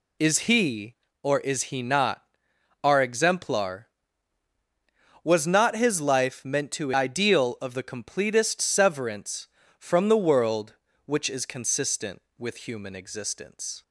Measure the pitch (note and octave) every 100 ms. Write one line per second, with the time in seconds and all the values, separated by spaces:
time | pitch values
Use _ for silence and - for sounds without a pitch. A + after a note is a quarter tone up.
0 | _ _ D#3 D3+ - A#3 E3 G#2+ G#2 _
1 | _ _ C#3+ C#3 C3+ C3 - C3 A#2+ C#3
2 | B2 - _ _ _ _ _ _ C#3+ C#3+
3 | C3 A#2+ E3 F#3 - A#2 F#2+ F#2 _ _
4 | _ _ _ _ _ _ _ _ _ _
5 | _ _ D3+ E3+ D#3 F#3+ A3+ A3 A#3+ F3+
6 | C#3+ C3+ C3 - C3 C#3+ D3 - C#3+ C3
7 | C3 C3 G#3 F3 B2 - C3 B2+ - B2
8 | G#2+ - G#3 G#3+ A3 - - G3+ G3 C#3
9 | A#2+ G#2 - - - _ _ _ - F3
10 | G#3 A3 E3+ C3+ A2+ A2 G#2+ _ _ _
11 | - D3 - B2 - C3+ A2+ - C3+ -
12 | G#2 - _ _ A#2+ - - A2 G2 F#2+
13 | F#2 G#2+ G2+ - C#2 - - - _